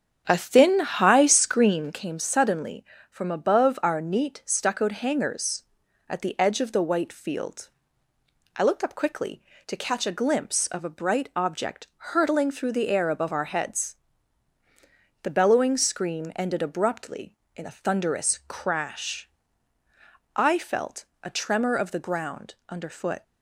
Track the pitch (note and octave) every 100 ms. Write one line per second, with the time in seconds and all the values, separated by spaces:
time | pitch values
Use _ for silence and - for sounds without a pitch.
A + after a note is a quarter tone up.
0 | _ _ - F3 - B3 D#4+ F#4+ D#4 -
1 | F#3+ B3 C#4+ - - A#3 A3+ E3+ D3+ -
2 | F3+ D#3+ - C4+ B3+ E3 A#2 - _ -
3 | _ - F3+ E3+ F#3 G#3+ C4+ C4 E3+ D#3+
4 | E3 G3+ C#4+ - - - G3 G3 G#3 G#3
5 | B3+ D4 D3 - - - _ _ _ _
6 | _ - F#3 - F#3+ G#3 A#3+ G#3 E3 F3
7 | E3+ - - C#3+ - - - _ _ _
8 | _ _ _ _ _ - G#3 G4+ - -
9 | D4+ - - - _ - - F#3+ - B3
10 | G#3 F3 B3 D4+ - - - F3 E3 D#3
11 | F3 A#3+ C4 - F3+ D#3+ - - - _
12 | - E4+ D4+ D4+ C#4+ C#4 B3+ A#3+ A#3 G3
13 | E3 D#3 E3 D3+ D#3 E3+ - - - -
14 | _ _ _ _ _ _ _ _ _ _
15 | _ _ - D#3+ F#3+ A#3 B3+ C4 - -
16 | F3+ D#3+ D#3+ - F#3 F3 D#3 E3+ G#3+ A#3
17 | - - - _ _ - D#3+ - - F#3+
18 | F3 B2+ - - _ - F#3+ E3 C#3+ -
19 | - - - _ _ _ _ _ _ _
20 | - _ _ - C4 E4+ - - - -
21 | - _ F3+ - - G#3+ B3 A#3 F#3 E3+
22 | F3+ F3 D#3 - - - - F3 E3 -
23 | F3+ E3+ _ _